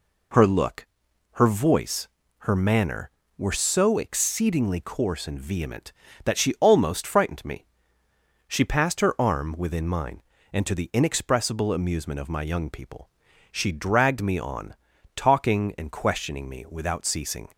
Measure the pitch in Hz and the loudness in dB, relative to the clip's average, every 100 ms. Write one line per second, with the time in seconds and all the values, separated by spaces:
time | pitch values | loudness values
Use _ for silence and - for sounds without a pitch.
0 | _ _ _ 120 104 95 64 - - _ | _ _ _ 6 6 6 0 -4 -20 _
1 | _ _ _ - 120 104 156 104 - - | _ _ _ 4 4 4 2 2 0 -8
2 | - _ _ _ - 95 95 113 87 55 | -10 _ _ _ 0 2 4 2 2 -4
3 | - _ _ - 98 - - - 208 214 | -10 _ _ -6 -4 -2 0 2 2 0
4 | - - - - 226 165 107 87 - - | -4 -2 -2 0 0 2 0 -2 -4 -2
5 | 110 85 - 69 69 95 71 58 - _ | -2 -2 -8 -10 -6 -4 -4 -8 -16 _
6 | - - - 104 - - 208 202 82 92 | -20 -6 -4 0 -2 4 6 6 4 -2
7 | - 202 185 - - 69 _ _ _ _ | 0 2 2 -6 -10 -12 _ _ _ _
8 | _ _ _ _ _ - 127 147 160 - | _ _ _ _ _ -2 0 2 0 0
9 | 196 - 120 73 78 80 87 82 82 87 | 0 2 2 2 -2 -4 -4 -2 -2 -2
10 | 69 - _ _ _ 95 104 90 87 117 | -4 -10 _ _ _ -4 -2 -2 -2 0
11 | 156 - - 123 - 110 104 85 90 85 | 0 0 0 0 0 -2 -2 0 0 -2
12 | 78 71 71 78 76 87 76 - 64 - | -4 -8 -6 -6 -4 -4 -4 -10 -14 -18
13 | - _ _ _ _ - 104 76 95 110 | -20 _ _ _ _ -4 -4 -4 2 4
14 | 135 127 98 90 65 62 52 - _ _ | 4 2 -2 -2 -4 -8 -10 -18 _ _
15 | - - 131 135 - 104 104 - 80 - | -16 0 4 4 4 0 0 -6 -10 -2
16 | 113 - - 71 67 65 - 80 80 85 | 0 0 -6 -8 -10 -12 -12 -6 -4 -2
17 | - 82 71 60 52 | -4 -4 -6 -8 -10